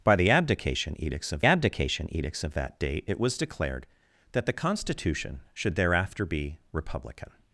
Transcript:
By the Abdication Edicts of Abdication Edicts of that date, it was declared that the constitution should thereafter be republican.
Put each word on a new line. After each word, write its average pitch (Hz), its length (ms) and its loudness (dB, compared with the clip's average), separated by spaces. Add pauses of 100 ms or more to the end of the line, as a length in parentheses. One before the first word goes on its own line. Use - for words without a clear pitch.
By 104 120 8
the 90 140 4
Abdication 110 680 2
Edicts 73 320 -4
of 71 120 -2
Abdication 123 680 2
Edicts 73 300 -4
of 76 120 -6
that 69 260 -4
date, 76 260 -2
it 101 140 -2
was 120 180 0
declared 69 500 -4 (460)
that 123 120 0
the - 80 2
constitution - 880 -2 (120)
should - 220 -2
thereafter 92 500 2
be 76 340 -4 (120)
republican. 73 580 -6 (240)